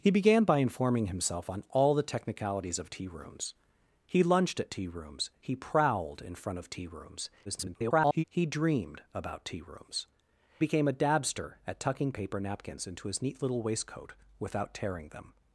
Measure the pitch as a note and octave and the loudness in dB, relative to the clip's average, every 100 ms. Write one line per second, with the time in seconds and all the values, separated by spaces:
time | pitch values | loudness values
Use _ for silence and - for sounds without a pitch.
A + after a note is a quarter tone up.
0 | G3+ F#3 G#3+ A3 G3 D3 B2+ - B2+ A#2+ | 6 8 8 8 6 6 4 2 2 2
1 | G2+ F2+ - F2 - G2 - C3 C#3 D3 | 0 0 -2 -2 -6 -8 0 4 6 4
2 | C#3+ A#2+ - G#2+ G#2 G2 F#2 F2 - - | 0 -4 -4 -4 -2 -2 -2 -6 -8 -10
3 | F#2 E2 C#2+ - - - _ _ _ _ | -10 -10 -14 -10 -10 -10 _ _ _ _
4 | _ F#3 F3 F3+ F3+ - - - F#2 E2+ | _ 2 6 4 4 -2 -6 -6 -6 -8
5 | D2+ C#2 - _ - C3 - D#3 D3 G#2+ | -12 -8 -8 _ -8 -6 0 2 4 2
6 | D#2+ D2 F2 F2 - F#2 F2 - F2 D#2+ | -4 -8 -12 -8 -6 -6 -8 -10 -10 -12
7 | D2 D#2 - _ G2+ - F#2+ F2 A2+ D#3+ | -14 -12 -12 _ -10 -8 -8 -4 2 4
8 | D3 D#3+ D#3+ - E3+ D3+ E3 C#3+ D2 C#2+ | 4 2 -2 -2 -2 0 2 2 -2 -12
9 | - G2 E2+ D#2 - F2+ D2 D2 - - | -10 -8 -8 -8 -10 -10 -12 -16 -10 -10
10 | - _ _ _ _ _ D#3 D#3 C#3+ C3+ | -10 _ _ _ _ _ 0 4 2 2
11 | D3 D#3 C3 - D2 - - G2 C#3+ B2+ | 4 4 2 -4 -8 -10 -10 -2 -2 0
12 | C#3 B2 F#2+ G2+ G2 G2+ - C#2+ G2+ F2 | -2 -2 -4 -4 -4 -6 -8 -10 -10 -8
13 | G#2 F#2+ B2+ - C3+ B2 A2 A2 - - | -8 -4 -4 -2 -2 0 0 -2 -4 -12
14 | - - - _ G2 G#2 G#2 - G#2 F2 | -14 -20 -20 _ -4 -4 -4 -4 -6 -6
15 | D2+ A#2 - _ _ | -10 -16 -18 _ _